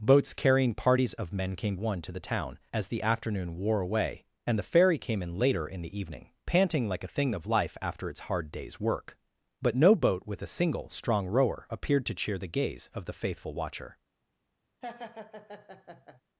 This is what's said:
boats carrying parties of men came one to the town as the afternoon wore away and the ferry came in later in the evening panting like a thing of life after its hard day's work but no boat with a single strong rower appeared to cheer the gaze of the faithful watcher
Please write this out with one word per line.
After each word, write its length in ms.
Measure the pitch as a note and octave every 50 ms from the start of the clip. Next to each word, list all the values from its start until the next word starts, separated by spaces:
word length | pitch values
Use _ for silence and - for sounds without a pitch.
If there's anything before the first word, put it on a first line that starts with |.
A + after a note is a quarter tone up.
| A2
boats 300 | A#2 C3+ C#3+ - - -
carrying 400 | - - C3+ C3 C3+ C3 B2 A2
parties 400 | - - B2+ B2+ B2+ C3 A2+ -
of 180 | - G#2 E2
men 240 | F#2+ F#2+ F#2+ F#2 F#2+
came 200 | - - G2+ G2
one 260 | F2+ G#2 A2 G2+ F2+
to 100 | - -
the 160 | F2 F2+ -
town 320 | - A#2 G#2 D#2+ C2 - - _ _
as 160 | - A2+ G2 -
the 140 | - A2
afternoon 520 | - A2 A2+ - - A#2 G#2 G2 F2+ F2 E2
wore 280 | E2+ G2 G#2+ A2 G#2
away 420 | F#2 F2+ G#2 A2 F#2 C#2+ A1+ - _ _ _ _ _
and 120 | B2 A2+ G#2
the 100 | - -
ferry 280 | - E3 F#3 F#3+ E3+
came 260 | - - - A2+ G2
in 160 | F2+ F2 E2+ F2+
later 280 | A#2+ C#3 A#2+ F2 D#2
in 160 | D2+ - F#2
the 120 | E2+ E2 G2
evening 340 | G2+ F#2+ D#2 D2+ A#1+ - _ _ _ _
panting 420 | - - F3 G3 F3+ - C#3+ A#2+ G#2
like 160 | F#2+ - -
a 100 | F#2 -
thing 200 | - C#3+ C3+ G#2+
of 120 | F2 D#2
life 300 | G2+ A2+ G#2+ F2 D#2 - -
after 260 | - F2+ - - F#2+ E2+
its 200 | D2+ - - -
hard 220 | - F2+ D#2+ D2
day's 300 | D2 D2 C#2 A#1+ - -
work 380 | G#2 A2+ G2 - - - - _ _ _ _ _ _ _ _ _
but 160 | B2+ B2 G#2
no 180 | B2+ D3 F#3 A3
boat 280 | D#3+ C3 A2 F#2+ F2+ -
with 160 | G#2 G#2 -
a 60 | F#2+
single 420 | - - - F3 E3+ B2+ E2 B1 -
strong 380 | - - - - A2+ G2+ F#2+
rower 400 | F2+ G2 B2+ C3+ G#2+ D2+ - - _
appeared 380 | A2+ - - - C#3+ C#3 B2+
to 80 | - F#2+
cheer 240 | - - - G2+ F2+
the 100 | F#2+ E2+
gaze 400 | - C3+ C#3 F2+ C2 B1 - - -
of 100 | A2+ F2
the 80 | -
faithful 400 | - - - G2+ F2 - - E2
watcher 460 | D2+ E2 D#2 D#2 - - C2 B1 - _ _ _ _ _ _ _ _ _ _ _ _ _ _ _ _ _ - A#3+ A3 - A#3+ G#3+ - A3+ G#3 - - G#3+ - _ G#3 - - - F#3+ F#3 _ - E3 - _ - - - _ _ _